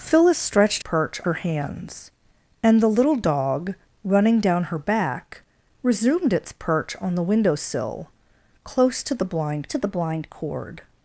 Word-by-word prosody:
Phyllis 335 +1 +5
stretched 205 0 +3
perch 160 -2 -2
her 170 - +1
hands, 160 -4 -6 0.5
and 225 -1 +6
the 225 - +5
little 250 +7 +3
dog, 150 - -1 0.3
running 205 +4 +4
down 175 -4 +1
her 165 0 -5
back, 210 +9 -3 0.4
resumed 250 - +2
its - - -2
perch 160 -2 -2
on 180 -1 -2
the 175 - 0
window 200 -3 +2
sill, - - -6 0.5
close 255 -2 +1
to 280 - -3
the 190 - -2
blind 150 -4 -4
to 300 - -3
the 205 - -2
blind 160 -5 -4
cord. - - -9
195 Hz, 150 wpm, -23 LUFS, 160-230 Hz, 0.5 s, and